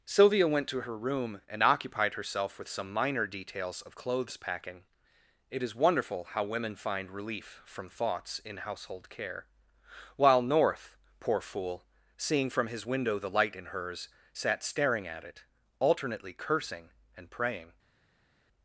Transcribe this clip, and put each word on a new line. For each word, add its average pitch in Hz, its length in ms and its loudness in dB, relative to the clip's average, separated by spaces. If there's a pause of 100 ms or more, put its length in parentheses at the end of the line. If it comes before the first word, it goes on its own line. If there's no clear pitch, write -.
Sylvia 202 420 8
went 147 220 2
to 131 120 -2
her 117 160 -6
room 117 500 -4
and 107 140 -2
occupied 117 540 4
herself 98 420 -4
with 98 100 -10
some 95 240 -6
minor 117 360 0
details 95 560 -6
of - 120 -16
clothes 123 400 -4
packing 90 500 -8 (680)
(it 127 100 -4
is 113 140 -4
wonderful 127 560 2
how 107 120 0
women 110 320 -2
find 95 360 -4
relief 101 540 -8
from - 220 -10
thoughts 98 520 -4
in 107 180 -10
household 95 520 -8
care), 90 360 -8 (720)
while 135 260 8
North, 127 560 2 (220)
poor 110 200 0
fool, 90 460 -6 (320)
seeing 139 320 0
from 120 200 0
his 110 180 -8
window 120 320 0
the 98 140 -4
light 107 240 2
in 92 180 -14
hers, 90 360 -8 (260)
sat - 280 0
staring 120 440 0
at 82 180 -10
it, - 200 -16 (340)
alternately 120 560 0
cursing 87 560 -4 (240)
and 90 160 -16
praying. 101 420 -4 (920)